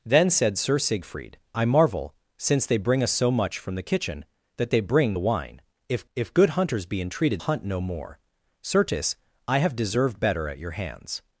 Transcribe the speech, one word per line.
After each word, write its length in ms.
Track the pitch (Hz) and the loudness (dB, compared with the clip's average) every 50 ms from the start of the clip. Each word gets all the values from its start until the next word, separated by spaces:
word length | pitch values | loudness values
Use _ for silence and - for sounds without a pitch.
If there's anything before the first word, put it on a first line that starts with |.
| _ | _
Then 240 | 113 123 151 180 185 | 6 6 6 6 6
said 280 | - - 123 107 98 | 2 2 2 2 0
Sir 220 | - - - 139 151 | -2 -2 0 0 0
Siegfried, 580 | - - 113 95 80 - - 73 62 53 - _ _ _ - | 0 -2 -2 -4 -4 -10 -12 -12 -12 -14 -18 _ _ _ -4
"I 120 | 113 117 | -2 0
marvel, 500 | 117 127 151 165 139 104 78 69 73 _ _ _ _ _ | 4 6 6 4 4 2 -4 -6 -8 _ _ _ _ _
since 280 | _ - - 143 139 - | _ -2 0 0 0 2
they 120 | - 123 | 0 0
bring 260 | 110 90 117 127 131 123 | 0 2 2 2 2 2
us 80 | - | 0
so 180 | - - 127 120 | 0 0 2 2
much 300 | 127 120 101 87 - - | 2 2 0 -2 -4 -8
from 160 | - - 92 | -8 -6 -6
the 80 | 92 90 | -6 -4
kitchen, 420 | - 185 185 - - 78 73 - _ _ _ _ _ _ | -2 -2 -2 -2 -6 -8 -10 -12 _ _ _ _ _ _
that 120 | - 123 117 | -6 -2 2
they 80 | - 117 | 2 0
bring 360 | 101 85 123 156 147 113 | 2 4 2 4 4 4
the 80 | 98 90 | 0 0
wine. 400 | 87 107 117 87 67 60 62 65 _ _ _ _ _ _ | 0 0 0 0 -4 -8 -14 -20 _ _ _ _ _ _
If 180 | 127 120 - _ _ | -6 -6 -6 _ _
if 180 | 127 123 - _ | -6 -6 0 _
good 180 | 170 196 170 | 4 4 4
hunters 340 | 135 180 185 - 127 104 87 | 4 0 0 0 -2 -4 -4
be 160 | 87 104 95 | -4 -4 -4
entreated 420 | 90 90 - - 160 147 110 82 | -4 -4 -2 0 0 0 0 0
hunt 260 | - - 156 - - | -2 -2 -4 -2 -2
no 160 | 98 95 90 | -4 -2 -2
more. 380 | 90 92 87 78 65 - - _ _ _ _ _ _ _ _ _ | -2 -4 -4 -6 -8 -12 -14 _ _ _ _ _ _ _ _ _
Certes, 540 | - - - 196 202 - - 76 - - - _ _ _ _ _ _ - | -10 0 2 2 2 2 -2 -4 -4 -4 -6 _ _ _ _ _ _ -2
I 100 | 131 139 | 0 2
have 160 | 151 175 123 | 2 0 0
deserved 460 | 113 113 98 98 120 131 131 107 - | -2 -2 0 2 0 0 0 0 0
better 280 | - 107 90 82 78 73 | 0 0 0 0 -4 -4
at 100 | 69 67 | -6 -8
your 140 | 82 87 | -10 -8
hands." 500 | 80 101 95 78 58 - - - - - _ _ _ _ | -6 -6 -6 -8 -8 -12 -12 -12 -12 -12 _ _ _ _